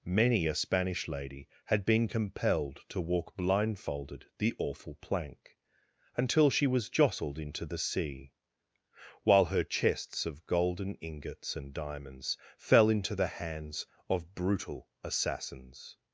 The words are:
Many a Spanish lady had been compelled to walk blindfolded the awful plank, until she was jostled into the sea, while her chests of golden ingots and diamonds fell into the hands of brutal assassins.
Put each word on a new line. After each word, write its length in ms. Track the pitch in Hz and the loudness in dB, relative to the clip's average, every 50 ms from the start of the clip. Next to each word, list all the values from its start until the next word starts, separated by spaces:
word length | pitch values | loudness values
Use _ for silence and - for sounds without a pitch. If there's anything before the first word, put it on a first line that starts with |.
| _ | _
Many 440 | 90 90 104 117 123 123 98 82 | 2 2 4 4 4 4 2 2
a 80 | 78 76 | 0 0
Spanish 520 | - - _ 95 92 92 92 90 - - | -2 -2 _ 0 0 2 0 -2 -4 -4
lady 400 | - 76 69 69 67 67 69 69 _ _ _ _ | -6 -6 -6 -6 -8 -10 -12 -14 _ _ _ _
had 200 | - 110 104 95 | -2 -2 0 4
been 220 | - 110 113 117 | 2 4 4 2
compelled 800 | 104 - 113 107 98 - - - 110 92 80 73 69 73 - - | 0 0 -2 -2 -2 -4 -2 0 2 2 2 0 -4 -8 -14 -18
to 140 | _ - 95 | _ -4 -4
walk 340 | 85 82 90 87 82 - _ | 0 0 0 0 -2 -4 _
blindfolded 880 | - 90 90 95 101 107 113 107 - - - 73 71 71 71 - - - _ _ | -2 0 2 2 2 2 -2 -4 -4 -4 -4 -4 -4 -6 -8 -10 -14 -14 _ _
the 160 | _ 104 113 - | _ -2 -2 0
awful 380 | - 82 73 69 - - 82 73 | 0 -4 -4 -4 -6 -10 -14 -12
plank, 640 | _ - - 101 90 78 71 - _ _ - _ _ _ _ _ _ _ _ _ _ _ _ _ | _ -6 -4 -2 -2 -2 -6 -12 _ _ -20 _ _ _ _ _ _ _ _ _ _ _ _ _
until 340 | - 135 120 - 160 151 143 | -2 -2 2 4 4 4 4
she 160 | - - 147 | 4 2 2
was 240 | 135 127 127 110 - | 2 2 0 0 0
jostled 480 | - - 151 135 - - 85 73 71 | 4 4 4 4 4 -2 -4 -4 -4
into 280 | 78 78 73 - - 85 | -4 -6 -6 -6 -6 -6
the 120 | 73 87 | -4 -4
sea, 540 | 82 - - - 95 85 73 67 67 67 67 _ _ _ _ _ _ _ _ _ _ _ _ _ - - - - - _ | -4 -4 -2 -2 -2 -2 -2 -4 -8 -14 -18 _ _ _ _ _ _ _ _ _ _ _ _ _ -20 -20 -20 -20 -2 _
while 220 | 107 101 98 92 | 8 8 8 8
her 180 | 80 98 90 82 | 6 2 0 0
chests 600 | _ - - - 104 82 - - _ - - - | _ -2 2 2 2 2 0 -6 _ -8 -6 -6
of 200 | 82 76 76 _ | -6 -6 -8 _
golden 500 | - 90 87 87 90 90 92 98 95 98 | 0 2 2 2 2 0 -2 -4 -6 -6
ingots 600 | _ - 82 78 76 - 78 73 _ - - - | _ -8 -8 -8 -8 -8 -10 -10 _ -10 -8 -8
and 180 | 76 69 69 67 | -8 -8 -8 -8
diamonds 640 | 78 76 73 73 71 69 67 67 65 - - - _ - - - | -6 -6 -6 -6 -8 -10 -12 -12 -10 -8 -8 -8 _ -10 -20 -20
fell 320 | _ - - 135 117 110 110 | _ 4 6 8 8 8 6
into 240 | 110 104 95 - 104 | 4 0 0 -4 -2
the 140 | 92 92 | -2 -2
hands 580 | 85 - - 87 82 80 78 78 78 76 - - _ _ _ _ _ | -2 -2 -6 -6 -6 -6 -6 -8 -8 -10 -10 -12 _ _ _ _ _
of 240 | 92 90 82 87 - | -2 -2 -2 -6 -6
brutal 540 | - 90 95 101 95 - - 73 65 - _ _ _ - | -2 0 2 2 0 -2 -8 -10 -10 -12 _ _ _ -8
assassins. 920 | 80 - - - 80 71 - - - 69 65 64 65 67 - - - - _ _ _ | -6 -4 -2 -2 -2 -4 -4 -8 -10 -12 -12 -14 -16 -18 -18 -20 -20 -20 _ _ _